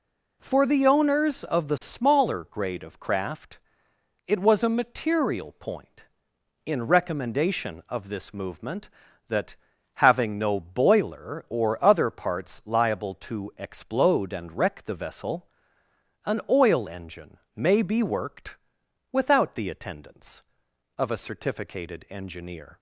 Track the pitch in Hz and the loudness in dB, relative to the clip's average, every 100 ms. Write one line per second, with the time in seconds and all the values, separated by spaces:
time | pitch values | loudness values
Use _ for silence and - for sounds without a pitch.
0 | _ _ _ _ - 262 262 285 269 294 | _ _ _ _ 0 2 4 4 6 6
1 | 294 285 302 - - 170 147 147 - - | 4 2 0 -4 -2 -2 0 -4 -4 0
2 | 262 294 208 98 80 104 95 90 80 - | 2 4 2 -2 -6 -4 -2 -4 -10 -12
3 | - 98 101 156 - - _ _ _ _ | -2 0 0 -8 -14 -20 _ _ _ _
4 | _ _ - 190 202 214 226 226 240 - | _ _ -4 2 4 4 2 0 -4 -4
5 | 311 330 247 110 76 _ - 85 - - | 0 0 0 -2 -6 _ -8 -8 -12 -20
6 | - _ _ _ _ _ - 143 117 175 | -20 _ _ _ _ _ -4 -4 4 2
7 | - 151 120 117 170 - - 82 - 120 | 2 -4 -2 0 0 -2 -6 -10 -8 -8
8 | 98 98 - 101 95 85 120 190 - _ | -6 -8 -8 -6 -6 -6 -8 -8 -12 _
9 | _ _ _ 107 - - _ _ _ - | _ _ _ -2 -2 -18 _ _ _ 6
10 | 139 123 113 104 107 101 85 92 143 214 | 6 6 0 0 0 0 -2 2 6 6
11 | 110 71 82 151 - 117 113 110 175 180 | 2 -8 -12 -12 -6 0 0 4 4 4
12 | 123 - 98 90 92 - 107 113 117 104 | 2 -2 -4 -4 -6 -16 -2 0 2 0
13 | 98 95 - 110 98 - 98 - - 113 | -4 -8 -8 -6 -6 -10 -14 -14 -6 2
14 | 170 151 95 92 85 87 185 - - 90 | 4 2 -2 -8 -10 -2 -2 -2 -10 -8
15 | 85 - 101 170 _ _ _ _ _ _ | -8 -8 -8 -8 _ _ _ _ _ _
16 | _ _ - 220 - 269 247 151 92 87 | _ _ -6 -6 0 4 4 4 -2 -10
17 | 85 87 78 - _ - 143 208 175 220 | -12 -16 -18 -20 _ -2 2 2 2 0
18 | 196 98 123 - - - _ _ _ _ | 0 -2 -4 -12 -18 -18 _ _ _ _
19 | _ 262 262 277 170 - 98 80 - 76 | _ -2 2 2 2 -2 -6 -6 -10 -10
20 | 73 - - - _ _ _ _ _ - | -14 -20 -20 -20 _ _ _ _ _ -4
21 | 123 113 - 110 143 - 101 98 85 85 | -2 -2 -6 -6 -6 -6 -10 -8 -8 -12
22 | - 98 95 87 87 85 71 - | -10 -10 -8 -10 -10 -12 -14 -20